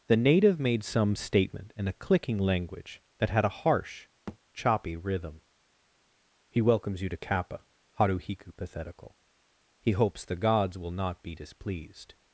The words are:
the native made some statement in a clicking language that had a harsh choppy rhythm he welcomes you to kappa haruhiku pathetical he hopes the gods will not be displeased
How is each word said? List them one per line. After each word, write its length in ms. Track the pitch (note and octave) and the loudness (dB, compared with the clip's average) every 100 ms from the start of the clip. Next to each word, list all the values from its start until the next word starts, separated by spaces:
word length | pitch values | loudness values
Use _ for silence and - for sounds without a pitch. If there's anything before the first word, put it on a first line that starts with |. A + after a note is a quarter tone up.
| - | 4
the 100 | A2+ | 4
native 420 | B2 E3+ G#3 E3+ | 6 6 6 4
made 240 | C3 A#2 | 0 0
some 320 | - A#2+ G#2 | 0 2 2
statement 580 | G2+ - G#2 F#2+ G2+ F#2+ - | 0 2 2 2 -4 -12 -6
in 100 | G2 | -6
a 60 | |
clicking 440 | - - F#3+ - G#2+ | -6 0 0 2 0
language 640 | G2 F2+ F2 - - - _ _ | 2 0 -2 -10 -14 -20 _ _
that 100 | G#2+ | 0
had 160 | A2+ | 2
a 160 | G#2 - | 0 0
harsh 460 | E3 A#2 - - - _ - - _ | 2 2 -2 -18 -20 _ -16 -16 _
choppy 420 | - B2+ A2 F2+ | -2 0 0 -2
rhythm 460 | E2 G2 F#2+ D#2+ D#2 _ _ _ _ _ _ _ _ _ _ _ | -6 -4 -4 -6 -14 _ _ _ _ _ _ _ _ _ _ _
he 120 | A#2+ | 0
welcomes 400 | A2 - - F#2+ | 2 2 -2 -6
you 80 | F#2+ | -6
to 80 | F#2+ | -6
kappa 480 | - F#2+ - - _ _ _ - | -4 -4 -4 -12 _ _ _ -2
haruhiku 540 | G2+ F#2 - G2 - | 0 0 -6 -12 -12
pathetical 640 | - F2+ - D#2+ - - _ _ _ _ _ _ _ | -12 -12 -10 -12 -14 -20 _ _ _ _ _ _ _
he 100 | - | -2
hopes 340 | F#2+ G#2+ - | 2 0 0
the 120 | - F2+ | -10 -2
gods 420 | A2 A2 G2 F#2 | 2 2 0 -4
will 140 | F2 | -8
not 300 | F2+ F#2 F2 | -4 -4 -6
be 120 | E2+ | -12
displeased 840 | E2 - - G#2+ F2+ D2+ - - _ _ | -14 -16 -10 -8 -8 -10 -18 -20 _ _